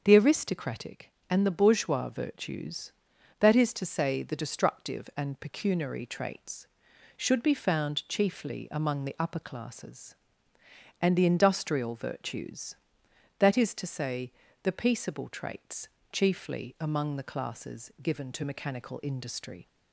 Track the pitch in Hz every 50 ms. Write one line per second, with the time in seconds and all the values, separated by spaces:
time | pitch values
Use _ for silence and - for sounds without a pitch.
0 | _ 202 208 208 208 277 311 - - - 175 - - - 113 - - - - _
1 | - _ _ _ _ _ 180 190 202 202 170 - 196 208 226 208 - - 147 127
2 | 123 120 117 - 123 - - - - - - - - 156 170 - - - _ _
3 | _ _ _ _ _ _ _ _ - 214 220 247 247 226 - - 185 - - -
4 | 147 139 135 135 131 - 156 143 156 - - - - - - _ _ - 127 117
5 | - - _ - 143 143 139 _ - 147 - - - 202 185 170 151 127 123 123
6 | 120 - - - 123 113 - - _ - - - - _ _ _ _ _ _ _
7 | - - _ - - - 254 233 - 302 285 - - 196 165 156 151 147 151 -
8 | - - - - 208 185 - - - 143 120 113 113 113 - 151 156 151 143 143
9 | 139 139 - - 165 - - 165 _ - - 123 110 117 - - - 117 120 -
10 | - - - _ _ _ _ _ _ _ _ _ _ - - - - - _ _
11 | - 180 180 170 180 170 175 165 190 196 190 - - - 156 135 120 117 117 113
12 | - 123 - - - - - 104 67 - - - - - - _ _ _ _ _
13 | _ _ _ _ _ _ _ _ 202 196 196 247 233 202 - - - - - -
14 | 151 131 123 127 127 123 _ _ _ _ _ _ _ 190 180 - - 247 240 -
15 | - - 147 - 123 120 - - - - - - _ _ - - - - _ _
16 | _ _ - - 196 196 180 - - - 139 117 117 120 - _ 160 151 151 151
17 | 147 151 143 139 131 - - 139 127 120 117 - - 127 117 113 - - _ -
18 | 127 165 151 - 135 131 127 - 156 143 139 - - 143 131 123 - - 127 -
19 | - 143 139 127 120 123 - - - - 98 90 - _ _ _ _ _